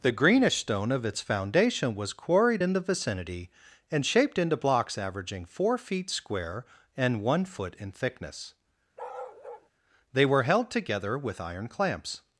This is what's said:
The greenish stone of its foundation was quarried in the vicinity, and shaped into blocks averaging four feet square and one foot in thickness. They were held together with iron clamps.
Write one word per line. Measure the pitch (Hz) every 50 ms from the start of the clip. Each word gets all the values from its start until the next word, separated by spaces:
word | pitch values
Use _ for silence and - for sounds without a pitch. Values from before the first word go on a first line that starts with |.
The | - 131
greenish | 117 - 135 170 226 269 254 170 -
stone | - - - 110 98 101 113
of | 135 131 113
its | 107 - -
foundation | - - 110 101 95 98 107 170 214 247 233 - 147 123 107
was | 98 104 - -
quarried | - - - 170 190 226 240 233 196
in | 180 180
the | 190 190
vicinity, | 180 - 185 - - - 101 92 87 92 90 87 87 - _ _ - - - _ _ _
and | 160 151 131
shaped | - - 226 285 285 - -
into | 175 165 151
blocks | 131 - 135 131 120 110 - -
averaging | 113 101 95 92 98 95 - 101 92 87
four | - - - 185 220 247
feet | 233 - - 190 185 185 -
square | - - - - 104 95 85 82 90 117 - _ - - _ _ _
and | - 127 127 123 107
one | 101 120 143 175 190
foot | 185 - - 95 90 - -
in | 101 98
thickness. | - - - 127 - - - 73 - - - - _ _ _ _ _ _ _ _ _ - 480 - 494 508 508 494 415 440 587 622 480 - _ _ _ _ _ _ _ _ _ _ -
They | 131 139
were | 135 139 135 123
held | 131 180 226 247 -
together | - 240 - - 104 101 92 101 117
with | 143 139 110 92 -
iron | 87 85 87 92 110
clamps. | 120 - - 196 180 110 80 - - - - _ _ _